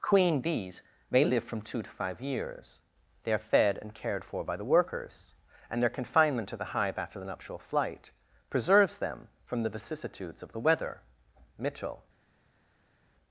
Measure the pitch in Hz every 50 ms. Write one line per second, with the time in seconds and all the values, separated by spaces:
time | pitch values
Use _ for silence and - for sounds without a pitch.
0 | - - 202 196 185 175 160 135 117 170 165 117 95 92 92 - _ _ _ _
1 | _ _ 123 127 151 - 123 120 - - 117 110 104 - - 120 104 - - -
2 | 98 92 - - 123 139 135 110 85 67 52 - - - - - _ _ _ _
3 | _ _ _ _ _ 113 110 104 - - - 127 110 101 98 - - 107 - -
4 | - 117 101 98 - - - 92 85 78 87 92 104 123 151 175 175 175 - 80
5 | 55 - - - - - _ _ _ _ _ - - - 120 120 120 117 - -
6 | 123 - - 165 156 151 139 120 104 - 117 101 95 - - 120 104 98 92 -
7 | 90 - - 101 92 98 90 - - - 90 87 - - 147 147 131 90 - -
8 | - - _ _ _ _ _ _ _ _ - 131 117 160 196 208 202 - - -
9 | - 82 65 - - - _ _ _ - 123 117 113 110 107 107 - - 156 -
10 | - 113 - - 95 85 - - - - - 113 120 151 165 - 95 69 - -
11 | _ _ _ _ _ _ _ _ - _ _ - 117 143 - - - 73 55 -
12 | _ _ _ _ _ _ _ _ _ _ _ _ _ _ _ _ _ _ _ _
13 | _ _ _ _ _ _